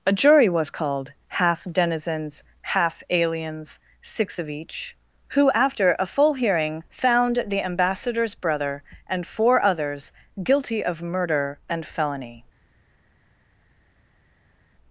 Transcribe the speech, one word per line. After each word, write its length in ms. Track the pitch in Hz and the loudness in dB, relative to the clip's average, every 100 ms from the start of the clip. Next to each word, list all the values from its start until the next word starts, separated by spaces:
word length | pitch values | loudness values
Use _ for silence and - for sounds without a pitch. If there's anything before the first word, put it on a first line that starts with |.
A 100 | - | 0
jury 360 | 196 285 302 214 | 4 6 8 6
was 220 | 170 151 | 2 -2
called, 400 | - 151 139 135 - _ | -2 -2 -2 -6 -16 _
half 360 | - 175 165 180 | 0 0 0 -2
denizens, 720 | 170 175 160 165 156 151 - - _ | 0 0 -2 -4 -4 -6 -8 -12 _
half 420 | - 196 170 - - | -4 0 0 -4 -4
aliens, 680 | 175 165 165 160 156 156 - _ _ | 0 0 -2 -6 -8 -8 -8 _ _
six 380 | - - 202 - | -6 -4 -2 -4
of 120 | 151 | -6
each, 480 | 147 165 - - - _ _ _ | -8 -8 -10 -10 -14 _ _ _
who, 240 | 277 285 | 2 4
after 420 | 220 262 - 190 - | 4 0 2 0 2
a 80 | 185 | -2
full 280 | - 302 | 2 2
hearing, 500 | 269 233 170 156 214 - | 4 0 2 0 -4 -10
found 580 | - 254 240 240 240 208 | -2 2 2 2 0 -2
the 160 | 196 | -4
ambassador's 720 | 185 175 180 190 247 226 233 | -2 0 0 0 -2 -2 -4
brother 460 | - 170 147 143 139 - - - | -2 -2 0 -2 -4 -12 -20 -6
and 180 | 180 175 | -6 -6
four 340 | - 226 254 | 0 4 4
others 520 | 208 165 147 143 - - - - | 4 2 -2 -4 -6 -8 -16 -6
guilty 440 | 180 277 269 226 | 2 2 2 -4
of 180 | - 160 | -2 -4
murder 560 | 170 185 170 147 139 143 - | -4 -4 0 0 -2 -8 -8
and 200 | 170 156 | -6 -6
felony. 580 | - 151 139 120 117 - _ _ _ _ _ _ _ _ _ _ _ _ _ _ _ _ _ _ _ _ _ _ _ _ | -4 -4 -4 -10 -16 -20 _ _ _ _ _ _ _ _ _ _ _ _ _ _ _ _ _ _ _ _ _ _ _ _